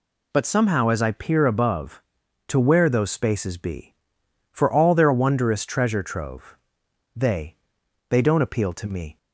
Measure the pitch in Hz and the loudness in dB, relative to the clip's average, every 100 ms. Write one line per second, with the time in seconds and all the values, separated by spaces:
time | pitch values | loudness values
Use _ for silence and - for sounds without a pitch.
0 | _ _ _ 143 - 202 220 151 117 113 | _ _ _ -4 0 0 2 2 2 2
1 | 113 104 - 160 135 107 120 87 67 - | 0 -2 -2 2 2 2 0 -2 -8 -16
2 | _ _ _ _ - 135 123 170 170 120 | _ _ _ _ -2 0 4 4 4 0
3 | 101 - 113 104 98 87 87 69 - _ | -2 -2 -2 -2 -6 -8 -8 -10 -14 _
4 | _ _ _ _ _ - 143 135 165 165 | _ _ _ _ _ -4 0 2 2 4
5 | 156 123 131 139 120 107 - - 123 107 | 4 4 0 2 0 -2 -4 -2 -2 -2
6 | 92 92 71 65 - - _ _ _ _ | -6 -8 -10 -12 -18 -20 _ _ _ _
7 | _ 113 123 90 78 _ _ _ _ _ | _ -4 -2 -2 -6 _ _ _ _ _
8 | _ 123 131 160 131 - 98 87 104 95 | _ 0 2 0 -2 -2 -4 -4 -8 -8
9 | 78 - _ | -10 -16 _